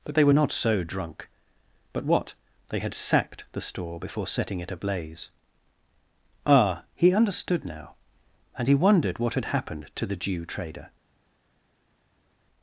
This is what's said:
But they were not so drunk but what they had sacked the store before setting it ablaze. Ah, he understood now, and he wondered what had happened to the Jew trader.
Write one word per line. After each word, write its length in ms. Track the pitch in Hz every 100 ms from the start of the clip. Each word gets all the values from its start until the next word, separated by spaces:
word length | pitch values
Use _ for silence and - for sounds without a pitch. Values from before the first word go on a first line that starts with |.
But 120 | -
they 80 | 143
were 100 | 143
not 200 | 143 147
so 320 | - 113 104
drunk 460 | 85 92 82 76 - _ _ _ _ _ _
but 140 | - 143
what 280 | 156 - - _ _ _
they 100 | 104
had 160 | 101
sacked 520 | - - 147 - - -
the 100 | 98
store 360 | - - 87 85
before 300 | 82 - 95
setting 320 | - - 92
it 100 | 87
ablaze. 600 | 87 101 95 80 80 - _ _ _ _ _ _ _ _ _ _ _ -
Ah, 380 | 139 101 95 _
he 220 | _ 180 185
understood 480 | 220 - - 175
now, 300 | 90 78 78 - _ _ _ _ _ -
and 100 | 123
he 60 |
wondered 440 | 139 185 202 104 87
what 180 | 117 131
had 100 | -
happened 400 | 127 - 78 73 -
to 100 | 104
the 120 | 95
Jew 260 | - 90
trader. 460 | 82 - 82 76 - _ _ _ _ _ _ _ _ _ _ _ _ _ _ _ _ _